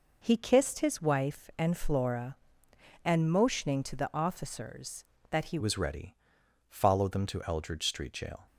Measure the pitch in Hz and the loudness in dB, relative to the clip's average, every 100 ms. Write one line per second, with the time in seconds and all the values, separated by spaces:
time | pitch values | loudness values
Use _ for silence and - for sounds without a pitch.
0 | _ _ - 233 - 254 - - 302 - | _ _ 2 2 6 4 4 -2 -2 0
1 | 151 139 135 - - - 165 175 - 139 | 0 2 0 -6 -16 -2 -2 2 2 2
2 | 127 120 123 - _ _ _ _ - - | 2 -2 -6 -12 _ _ _ _ -20 -6
3 | 180 165 160 175 254 - 151 139 - 131 | 0 4 4 4 2 2 -2 -2 -4 -4
4 | 139 147 165 - 135 - 117 131 131 - | -4 -2 -4 -4 -10 -10 -12 -12 -14 -14
5 | _ _ _ 156 - 160 107 98 76 - | _ _ _ -4 -2 -2 -2 0 -2 -4
6 | - _ _ _ _ _ _ - 101 95 | -12 _ _ _ _ _ _ 2 4 6
7 | 98 95 98 90 - 80 80 80 - - | 2 0 -2 -4 -4 -4 -4 -4 -4 -4
8 | 71 - - - - | -8 -8 -10 -12 -16